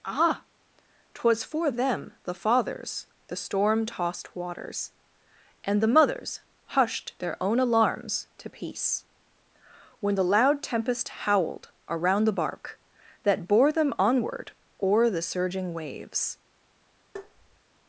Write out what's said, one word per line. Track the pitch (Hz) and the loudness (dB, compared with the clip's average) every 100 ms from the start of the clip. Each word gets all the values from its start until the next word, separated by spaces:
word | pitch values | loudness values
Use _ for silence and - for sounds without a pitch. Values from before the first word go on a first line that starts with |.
Ah! | - 240 330 - _ _ _ _ _ _ _ | -8 0 0 0 _ _ _ _ _ _ _
'twas | - 233 226 | 0 2 2
for | - 302 330 | -2 0 0
them | 240 262 165 139 - | 0 0 -2 -6 -12
The | - | -10
fathers | 180 214 247 202 - - - - _ - | -4 2 2 2 -6 -8 -10 -14 _ -12
the | |
storm | 175 - 196 208 220 | -10 -4 0 2 2
tossed | 220 - 175 180 - | -2 -2 -4 -4 -12
waters, | - 175 175 - - - _ _ _ _ _ _ _ | -10 -8 -8 -10 -10 -10 _ _ _ _ _ _ _
and | - 208 | 0 2
The | 220 | 4
mothers | 277 294 - - - _ _ _ | 6 4 0 -8 -14 _ _ _
hushed | 269 226 - - _ | 2 2 -2 -10 _
their | 175 - | -6 -2
own | 190 233 | 0 2
alarms | 254 226 196 - - - - - | 2 4 2 0 -6 -8 -8 -16
to | - | -16
peace, | - 160 156 - - _ _ _ _ _ _ _ - - _ | -10 -10 -6 -4 -4 _ _ _ _ _ _ _ -20 -20 _
When | 202 | -2
the | 196 | 0
loud | 180 208 269 294 | 2 4 4 2
tempest | - 233 220 240 - | -2 -2 -2 -4 -6
howled | - - 202 - - - _ - | -6 0 2 2 -4 -14 _ -6
around | 165 175 202 | 0 2 4
the | 220 | 2
bark | 175 151 - - - _ _ - - | 2 -4 -4 -14 -16 _ _ -20 -2
That | 202 170 170 | 0 0 2
bore | 208 285 | 4 6
them | 311 294 - | 4 0 2
onward | 202 262 165 - - - _ _ | 2 2 0 -6 -12 -16 _ _
o'er | 190 214 233 | 2 4 4
the | 180 | 0
surging | - 180 180 190 180 | -4 -2 -2 -2 -4
waves. | 165 156 110 - - - - _ _ _ _ _ _ _ - - _ _ _ _ _ | -6 -8 -10 -8 -6 -6 -10 _ _ _ _ _ _ _ -16 -16 _ _ _ _ _